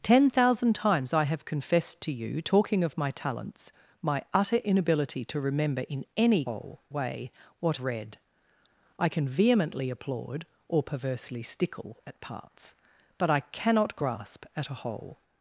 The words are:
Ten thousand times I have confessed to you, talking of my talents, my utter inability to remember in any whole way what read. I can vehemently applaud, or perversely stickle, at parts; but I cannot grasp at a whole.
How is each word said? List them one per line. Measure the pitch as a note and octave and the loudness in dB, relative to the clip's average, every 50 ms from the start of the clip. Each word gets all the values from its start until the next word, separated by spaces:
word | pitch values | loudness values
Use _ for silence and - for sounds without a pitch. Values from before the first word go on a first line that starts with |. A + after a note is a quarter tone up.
| - | 6
Ten | - A#3 C4 C#4+ C4+ | 8 8 8 8 6
thousand | - C4 B3 B3 B3 G#3+ B3 A#3 G#3+ | 6 4 4 4 4 4 2 2 2
times | - - G#3+ F#3 C#3+ C3 B2+ - | 2 2 2 2 2 0 0 0
I | D#3 D3+ | 2 2
have | C#3 D#3+ - - | 2 -2 -4 -4
confessed | - D#3 D3 - - E3+ E3+ - - - _ | -6 -6 -4 0 2 2 2 2 0 -8 _
to | - D#3+ | -6 -6
you, | C#3 A#2 A2+ A2 A#2+ D3+ | -4 -4 -4 -4 -4 -4
talking | E3+ - - G3+ G#3 - G#3 F#3+ F3 | 0 4 4 4 4 4 2 0 0
of | D3+ - | 0 -2
my | - D3 C#3 | -2 -4 -4
talents, | - - - C#3+ A#2+ A#2 A2+ - - - - - _ _ _ _ _ _ | -4 -4 -4 -4 -4 -4 -8 -10 -12 -12 -16 -16 _ _ _ _ _ _
my | - D#3 C#3+ C#3 - _ - | -2 -2 -2 -2 -4 _ 0
utter | F#3+ G3+ - A#3 | 2 2 2 0
inability | A#3 - G#3 F#3+ F#3+ E3+ E3+ D#3+ D3 C#3+ - - C3 A#2+ | 0 2 2 2 2 4 2 2 2 0 -2 -4 -6 -6
to | - - D3+ | -4 -6 -2
remember | C3+ C#3 C3+ D3 D3+ D3+ C3+ C3 - | -2 0 0 0 0 0 -2 -4 -4
in | - C#3+ C3+ - _ _ | -6 -8 -8 -8 _ _
any | - A3+ A#3+ A3+ E3+ C3 | 2 4 4 4 2 2
whole | B2 A2+ G#2 - - - - _ _ | -2 -6 -8 -10 -12 -16 -18 _ _
way | C#3+ D3 C3 B2 C3 A#2+ A#2+ B2+ _ - - - _ _ | -4 -4 -4 -4 -4 -8 -10 -12 _ -20 -20 -20 _ _
what | - E3 D3+ C3 | 0 0 0 0
read. | B2+ C3 A#2+ A2 G#2+ A2 - _ _ _ _ _ _ _ _ _ _ _ _ _ _ _ _ - | -2 -4 -4 -4 -8 -10 -16 _ _ _ _ _ _ _ _ _ _ _ _ _ _ _ _ 2
I | F3 | 2
can | D#3+ - E3+ C#3+ | 2 2 2 -2
vehemently | C3 B2+ D3 G#3 A#3+ B3 G#3+ E3 D3 - C3 C3+ B2+ | 0 2 4 6 6 6 4 2 0 -2 -4 -4 -4
applaud, | B2 - - C#3+ C3 A2+ A#2 - B2 D#3 E3 _ _ _ _ | -6 -6 -6 -6 -6 -6 -6 -8 -8 -10 -10 _ _ _ _
or | _ E3+ D#3 C3+ | _ 0 0 0
perversely | - D3+ B2+ B2 C3+ B2+ A#2+ - - B2 A#2+ A2+ | 0 -6 -4 -4 -4 -4 -4 -6 -8 -8 -8 -10
stickle, | - - _ A#2+ - - - - - A2+ _ _ | -10 -4 _ -4 -4 -4 -12 -14 -14 -16 _ _
at | D3+ - _ | -18 -16 _
parts; | - - A2+ - - - _ - - - - _ _ _ _ _ _ _ _ | -12 -12 -12 -12 -12 -16 _ -18 -18 -18 -18 _ _ _ _ _ _ _ _
but | _ F#3 D#3 | _ 2 2
I | D3+ C#3+ | 2 2
cannot | - _ - - - A3+ A3+ A3 G#3+ G#3+ - | 0 _ -12 -2 0 2 2 2 2 0 -2
grasp | - D3+ C3 A2+ G#2+ G#2 - - - - - _ | -2 -2 -2 -2 -4 -8 -14 -14 -18 -18 -10 _
at | D#3+ C#3 - | -8 -6 -6
a | C3+ - - | -8 -8 -6
whole. | A#2+ G#2+ - - - - _ _ _ _ _ | -6 -6 -6 -10 -14 -16 _ _ _ _ _